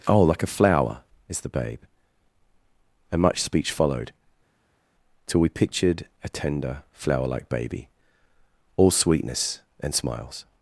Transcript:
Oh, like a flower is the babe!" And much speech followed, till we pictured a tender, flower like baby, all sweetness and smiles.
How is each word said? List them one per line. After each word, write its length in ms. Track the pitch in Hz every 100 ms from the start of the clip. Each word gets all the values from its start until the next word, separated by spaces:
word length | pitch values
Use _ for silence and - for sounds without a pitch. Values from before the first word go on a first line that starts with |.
| -
Oh, 140 | 107
like 200 | 82 82
a 60 | -
flower 540 | - 101 80 60 55 _ _ -
is 120 | 92
the 140 | -
babe!" 260 | - 58 57 _ _ _ _ _ _ _ _ _ _ _ _ _
And 100 | 85
much 200 | 90 -
speech 280 | - 82 -
followed, 440 | - 76 65 57 _ _ _ _ _ _ _ _ _ _ _ -
till 140 | 87
we 80 | 82
pictured 580 | - - - 92 87 - _
a 60 | -
tender, 540 | - 73 73 65 67 _
flower 340 | - - 65 65
like 220 | 62 -
baby, 400 | 62 58 - - _ _ _ _ _ _ _ _ -
all 140 | 95
sweetness 720 | - 87 80 58 62 - - _ _
and 140 | 73
smiles. 500 | - 65 58 60 - - _